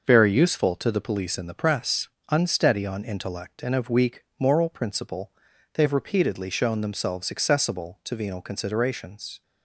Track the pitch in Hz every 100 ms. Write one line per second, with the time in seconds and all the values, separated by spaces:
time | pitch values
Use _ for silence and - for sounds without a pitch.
0 | - 120 104 101 175 - 98 87 120 104
1 | - 101 90 - 87 85 160 135 - -
2 | - _ - 156 175 - 151 101 98 98
3 | 107 101 95 90 90 - 123 131 120 120
4 | 123 - _ _ 131 151 170 - - -
5 | - 90 98 _ _ _ _ - 151 139
6 | - 202 143 - 95 - 120 110 107 101
7 | 104 92 - - - 143 - 95 85 -
8 | - 113 104 92 - 104 101 110 123 123
9 | 92 104 - - _ _